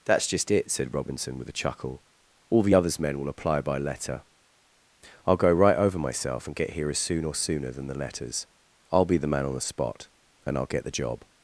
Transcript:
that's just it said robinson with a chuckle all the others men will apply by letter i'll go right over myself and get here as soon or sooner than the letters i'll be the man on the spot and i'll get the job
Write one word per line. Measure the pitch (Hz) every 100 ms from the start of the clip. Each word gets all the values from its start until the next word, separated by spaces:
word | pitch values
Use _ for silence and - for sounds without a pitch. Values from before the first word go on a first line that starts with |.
that's | - 101 -
just | 87 -
it | 104 -
said | - 64
robinson | 71 67 67 - 65
with | 60
a |
chuckle | - 69 - 65 65 _ _ _ _ _
all | 113
the | 101
others | 95 87 -
men | 76 69
will | 71
apply | - 82 76
by | 71 69
letter | 71 67 - 64 - _ _ _ _ _ _ _ - -
i'll | - 92
go | 92
right | 85 101 78
over | 101 92
myself | 69 60 - 62 -
and | 71
get | -
here | 76 76
as | 69
soon | - 82
or | 80 73
sooner | - 78 65
than | 64 67
the | 67
letters | 67 - 62 - - _ _ _ _
i'll | 92
be | 90 85
the | 73
man | 71
on | 69
the | 65
spot | - - 62 - - _ _ _
and | - 67
i'll |
get | 67 69
the | -
job | - 62 58 - _